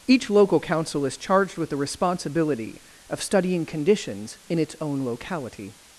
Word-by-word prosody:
Each 260 -1 +5
local 200 -5 +6
council 160 -3 -2
is 135 0 -4
charged 190 +5 +2
with 160 -2 -4
the 150 - -3
responsibility 155 - -2 0.3
of - - -6
studying 180 -4 +1
conditions 150 - -1
in 170 - -1
its 155 -2 -1
own 140 -3 -3
locality. 120 - -7
160 Hz, 150 wpm, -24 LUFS, 140-185 Hz, 0.3 s, local